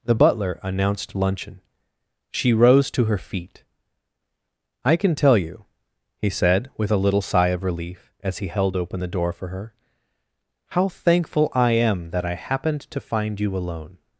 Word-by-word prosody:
The 120 Hz, -, +2 dB
butler 100 Hz, -5 st, +3 dB
announced 95 Hz, +2 st, -2 dB
luncheon. 95 Hz, 0 st, -3 dB, 0.7 s
She 125 Hz, -, +2 dB
rose 125 Hz, +4 st, +6 dB
to 120 Hz, -, +1 dB
her 110 Hz, -1 st, +1 dB
feet. 90 Hz, -1 st, -10 dB, 1.2 s
"I 150 Hz, +5 st, +6 dB
can 175 Hz, -2 st, +1 dB
tell 140 Hz, -5 st, +6 dB
you," 80 Hz, -4 st, -5 dB, 0.5 s
he 105 Hz, -, -1 dB
said, 95 Hz, +5 st, +2 dB
with 110 Hz, -1 st, -2 dB
a 105 Hz, -, +4 dB
little 100 Hz, +1 st, +2 dB
sigh 90 Hz, -2 st, +2 dB
of 90 Hz, +1 st, -3 dB
relief, 90 Hz, -1 st, -6 dB
as 95 Hz, -1 st, -4 dB
he 100 Hz, -, -5 dB
held 95 Hz, 0 st, -1 dB
open 90 Hz, +1 st, -4 dB
the 90 Hz, -, -4 dB
door 85 Hz, -1 st, -2 dB
for 90 Hz, +1 st, -10 dB
her, 100 Hz, +4 st, -9 dB, 0.9 s
"how 185 Hz, +2 st, +1 dB
thankful 170 Hz, -4 st, +1 dB
I 125 Hz, -2 st, +3 dB
am 105 Hz, -8 st, +1 dB
that 90 Hz, 0 st, -3 dB
I 85 Hz, -, -2 dB
happened 135 Hz, -, -3 dB
to 140 Hz, -3 st, -7 dB
find 105 Hz, -4 st, -4 dB
you 100 Hz, -2 st, -2 dB
alone." 90 Hz, -1 st, -7 dB
100 Hz, 170 wpm, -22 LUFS, 90-120 Hz, 1.2 s, rose